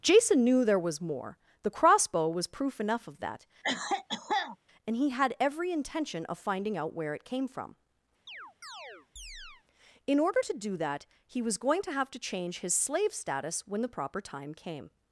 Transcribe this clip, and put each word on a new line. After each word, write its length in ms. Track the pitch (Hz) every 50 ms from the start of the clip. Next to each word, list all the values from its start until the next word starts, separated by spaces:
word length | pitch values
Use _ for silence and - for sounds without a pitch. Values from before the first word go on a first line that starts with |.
Jason 420 | - - 349 453 - - 403 269 233
knew 220 | 247 254 254 254
there 140 | 214 202 190
was 200 | 165 170 151 147
more, 380 | 180 160 147 123 110 107 - _ _ _ _ _
the 80 | - 208
crossbow 580 | - - - 330 392 415 - - - 170 156
was 200 | 160 165 180 175
proof 340 | - - - 277 277 - -
enough 260 | 214 208 226 233 -
of 120 | 165 143 -
that, 260 | - - 107 - - _ _ - - - 262 - - - 403 370 - _ - - - - 427 392 339 277 202 _ _ _ _ _ _
and 80 | - 226
he 140 | 233 285 285
had 240 | 247 247 277 254 - _
every 320 | 254 285 277 320 349 359
intention 540 | 349 311 262 - - 320 302 - - 165 165
of 120 | - 170
finding 380 | - - 208 190 190 202 220 214
out 180 | 160 147 160 -
where 200 | 165 156 151 151
it 100 | - _
came 240 | - 254 262 269
from. 280 | 240 - - 101 - - _ _ _ _ _ _ _ _ _ _ - - 1077 1077 932 _ _ - - 480 392 640 523 - 349 - _ _ - - - - 1077 1077 1077 1077 960 _ _ _ _ _ - _ _ _
In 120 | - 285 285
order 220 | 311 370 - 508
to 120 | 508 - 392
do 220 | 240 190 214 190
that 280 | 160 160 147 143 147 - _ _ _ _
he 160 | _ - 254
was 160 | 226 233 202
going 240 | - - 262 311 381 403
to 80 | -
have 180 | 285 277 262 269
to 80 | - 247
change 400 | - - - 185 180 175 180 -
his 140 | - 180 175
slave 400 | - - - 285 349 415 427 -
status 500 | - - 175 139 135 135 156 170 - -
when 140 | - 196 214
the 120 | 240 247 -
proper 280 | - 143 135 - 190
time 340 | - - - 139 139 147 151
came. 340 | - - 185 160 139 98 - _ _ _ _